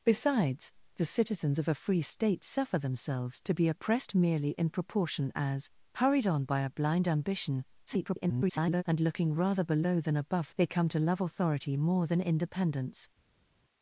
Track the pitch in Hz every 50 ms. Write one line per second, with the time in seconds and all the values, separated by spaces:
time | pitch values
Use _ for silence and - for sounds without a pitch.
0 | _ 233 214 - - 190 - 233 170 135 131 - - - - - - - _ -
1 | 170 - - - 220 - 220 - - 147 139 165 147 170 151 - - - 190 175
2 | 151 - - - 220 214 185 - - - - 269 269 - - 151 139 131 131 123
3 | - - 135 127 123 123 - - _ - 180 170 170 165 160 _ - - 220 254
4 | - - - 185 175 170 165 151 143 143 - - 170 160 - 190 175 - - 214
5 | 175 151 - - 139 135 - 151 143 139 135 135 - - - - - _ _ -
6 | 247 269 285 285 214 196 160 143 135 - 139 139 139 135 - - 147 151 160 180
7 | 180 180 156 151 143 196 196 - - - 139 131 131 - - - - - - 202
8 | - - 185 - - 175 131 123 135 185 - 156 160 170 165 180 180 - 160 156
9 | 160 165 - - 170 160 151 160 180 196 202 185 175 - 156 151 165 180 180 170
10 | 151 160 151 147 143 _ 185 180 156 - - - 175 - - 175 170 160 - 156
11 | 156 165 185 180 190 165 - - 185 165 151 139 - 147 139 139 151 170 185 185
12 | 170 156 170 175 185 175 165 156 - - - 180 190 165 139 135 127 127 - -
13 | - - _ _ _ _ _ _ _ _ _ _ _ _ _ _